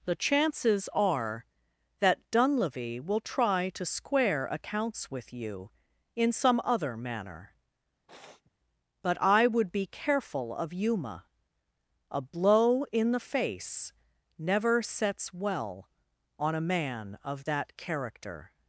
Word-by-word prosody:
The 175 - 0
chances 285 - +2
are 115 - 0 0.5
that - - +3
Dunlavey 175 - +2
will 200 +11 -1
try 200 -6 +1
to 185 0 -7
square 215 - +1
accounts 215 +6 -4
with 130 -3 -8
you 105 -5 -8 0.5
in 235 0 +3
some 245 +1 +4
other 150 - 0
manner, 115 -4 -9 1.5
but 180 -1 +1
I 210 +5 +7
would 225 -5 +2
be 195 +1 -2
careful 205 - -2
of 165 +1 -5
Yuma 190 - -2 0.8
a 140 - -2
blow 215 - +4
in 230 +1 +2
the 245 - +1
face 245 - -3 0.5
never 210 +8 +2
sets 205 -3 -3
well 160 - -4 0.5
on 155 +2 0
a 160 - -1
man 130 - -2
of 140 0 -7
that 145 -2 -3
character." - - -7
185 Hz, 120 wpm, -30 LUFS, -, 1.5 s, I